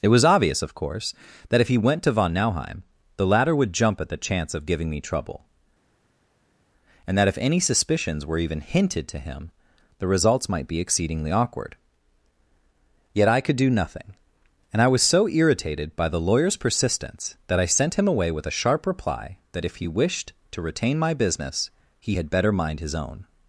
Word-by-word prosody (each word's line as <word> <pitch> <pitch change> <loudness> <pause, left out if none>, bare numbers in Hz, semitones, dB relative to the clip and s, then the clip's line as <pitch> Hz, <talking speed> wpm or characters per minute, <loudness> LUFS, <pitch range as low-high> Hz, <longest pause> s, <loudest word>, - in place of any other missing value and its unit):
It 105 - +3
was 120 +1 +7
obvious, - - +5
of - - -7
course, - - -6 0.4
that 120 +1 +5
if - - +2
he 125 -2 +3
went 130 +9 +2
to - - +4
von 90 -6 +1
Nauheim 95 - -3 0.3
the 95 - +1
latter 110 - +4
would 135 -10 +1
jump 110 +1 +1
at - - -7
the - - -6
chance 85 -4 -3
of 75 -3 -8
giving 85 -2 -2
me 75 -1 -6
trouble, - - -7 1.6
and 95 - -2
that 100 0 +5
if 95 - -1
any 145 +9 +1
suspicions 120 - +1
were 80 +1 -3
even 80 -2 -3
hinted 185 - -1
to - - -10
him 85 - -13 0.5
the 95 - -3
results 95 -2 +3
might - - -4
be 80 - -4
exceedingly 80 -3 -1
awkward. 120 +6 -2 1.4
Yet 105 0 +4
I 115 +3 +5
could 150 +3 0
do 130 0 +3
nothing; 100 -2 -3 0.6
and 110 - +3
I 125 - +7
was 130 -1 +5
so 190 +6 +6
irritated 80 - 0
by 85 +1 -1
the 85 +2 -3
lawyer's 80 - +2
persistence - - -1
that 90 0 +1
I 90 - +2
sent 135 - +3
him 200 0 +2
away 85 - +1
with 75 -1 -7
a - - -3
sharp - - +1
reply 95 - -5 0.2
that 85 -1 -5
if - - -8
he 85 - -6
wished 80 - -2 0.2
to 90 - -8
retain 115 - -2
my 160 0 +1
business 80 - -2 0.3
he 100 - -4
had 85 -5 -5
better 95 +5 +2
mind 80 -6 -2
his 75 -2 -7
own. - - -9
95 Hz, 195 wpm, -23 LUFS, 80-125 Hz, 1.6 s, was